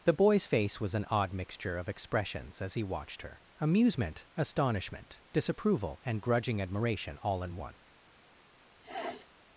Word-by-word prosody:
The 170 - +6
boy's 200 +3 +6
face 105 +2 +2
was 105 -1 -2
an 105 -2 0
odd 100 -4 +3
mixture 95 -1 -5
of 90 - -6
expressions - - -3
as 95 -1 -4
he 115 - -1
watched 95 -3 -6
her - - -14 0.2
amusement, 205 +10 +3
astonishment, - - -1
disapproval, 210 -4 +1
and 110 -5 -3
grudging 120 -2 +2
admiration 100 -5 -2
all 95 -3 -1
in 90 -1 -7
one. - - -10
105 Hz, 140 wpm, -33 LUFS, 95-130 Hz, 0.2 s, The